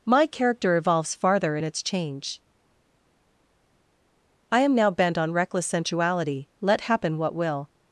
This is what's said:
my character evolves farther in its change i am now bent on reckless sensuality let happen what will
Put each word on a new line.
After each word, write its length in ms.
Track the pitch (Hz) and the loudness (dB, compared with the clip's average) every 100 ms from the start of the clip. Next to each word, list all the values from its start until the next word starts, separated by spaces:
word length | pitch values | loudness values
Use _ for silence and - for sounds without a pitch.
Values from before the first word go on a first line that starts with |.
my 200 | - 262 | 4 4
character 520 | 311 - 247 233 190 170 | 4 0 -2 0 2 2
evolves 360 | 165 165 160 | 2 2 0
farther 420 | - 185 196 165 | -2 2 2 0
in 80 | 151 | -2
its 200 | 156 - | -4 -6
change 600 | - 190 156 139 - - _ _ _ _ _ _ _ _ _ _ _ _ _ _ _ _ _ _ _ _ _ | -6 -4 -6 -8 -12 -14 _ _ _ _ _ _ _ _ _ _ _ _ _ _ _ _ _ _ _ _ _
i 80 | 233 | 2
am 160 | 277 247 | 4 4
now 160 | 214 | 2
bent 260 | 180 180 170 | 2 0 2
on 140 | 160 | 0
reckless 340 | 170 180 185 - | 0 -2 -2 -2
sensuality 800 | 175 165 170 170 180 151 135 143 _ | -4 -2 -2 0 0 -2 -6 -10 _
let 220 | 196 214 | 0 0
happen 360 | - 226 170 156 | 0 -2 -2 -2
what 160 | 160 | -4
will 360 | 165 170 143 147 _ _ | -2 -4 -4 -10 _ _